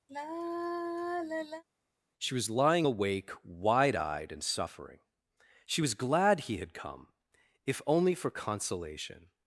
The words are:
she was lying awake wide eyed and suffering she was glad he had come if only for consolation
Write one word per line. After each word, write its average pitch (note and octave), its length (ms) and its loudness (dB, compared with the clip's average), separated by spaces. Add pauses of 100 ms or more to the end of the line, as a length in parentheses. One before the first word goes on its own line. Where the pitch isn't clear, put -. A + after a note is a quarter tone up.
(2250)
she - 160 -4
was A2+ 160 0
lying D3 380 4
awake G2 460 0 (120)
wide G#2+ 520 4
eyed D#2 360 -2
and D#2+ 120 -10
suffering C#2+ 560 -6 (680)
she - 160 0
was C3+ 140 2
glad E3 460 4
he A2 180 -4
had E2+ 160 -8
come C2+ 340 -12 (560)
if - 220 -2
only F3 280 6
for C#3 160 -4
consolation E2+ 1000 -6 (160)